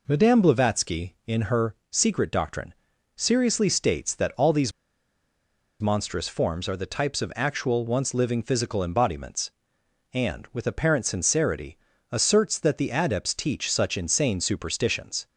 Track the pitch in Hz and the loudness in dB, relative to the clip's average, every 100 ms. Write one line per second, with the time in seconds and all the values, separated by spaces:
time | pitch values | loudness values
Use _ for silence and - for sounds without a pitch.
0 | - 147 220 247 180 123 123 - - 80 | -2 4 6 8 6 6 4 2 -2 -4
1 | 92 _ - 113 107 120 113 - _ - | -4 _ -4 -2 0 0 0 -4 _ 0
2 | 226 175 92 95 80 - - _ _ _ | 0 0 0 0 -2 -6 -10 _ _ _
3 | _ - - 247 240 - 196 - 120 78 | _ -6 2 4 4 2 0 2 0 0
4 | - - 90 - 147 151 123 - _ _ | -4 -2 -4 2 2 4 0 -4 _ _
5 | _ _ _ _ _ _ _ _ 104 104 | _ _ _ _ _ _ _ _ 0 0
6 | - 87 - - 113 82 95 92 92 - | -2 -6 -6 -2 -2 -2 -6 -6 -6 -4
7 | 143 - 101 - 139 - 135 120 113 123 | -4 -2 -6 -4 -4 -2 -2 -2 0 -2
8 | 131 123 123 120 - 127 113 104 87 95 | 0 0 0 0 0 -2 0 -2 0 2
9 | 120 71 62 - - _ _ _ _ _ | 0 0 -8 -8 -10 _ _ _ _ _
10 | _ 127 117 67 - 123 117 - 160 147 | _ -2 -2 -4 -8 -6 -4 0 2 2
11 | - 95 - 156 143 73 73 - _ _ | 0 -2 0 0 0 -2 -8 -14 _ _
12 | _ 123 - 208 220 - 156 139 143 135 | _ -2 2 2 2 0 0 0 -2 0
13 | 170 92 - - 156 95 - - 98 - | 0 0 -4 -4 -4 -4 -2 0 0 -2
14 | 85 - 143 95 - 95 82 - 120 - | -2 0 0 0 -2 -4 -4 -2 -2 -2
15 | - - - | -6 -10 -10